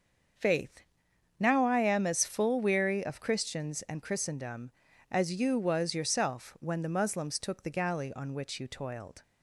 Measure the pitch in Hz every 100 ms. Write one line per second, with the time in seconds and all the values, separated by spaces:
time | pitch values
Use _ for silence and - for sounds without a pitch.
0 | _ _ _ _ 208 170 - - _ _
1 | _ _ _ _ 220 269 247 247 220 202
2 | 185 170 - - 214 254 208 190 190 196
3 | - - - 220 - 160 151 147 - 156
4 | - 202 - 143 123 117 123 _ _ -
5 | _ 185 175 185 254 254 180 165 170 160
6 | 151 - 180 123 - - 156 170 160 175
7 | 208 180 151 - - 185 165 160 180 170
8 | 135 131 139 139 139 - 131 - 135 120
9 | 98 - _ _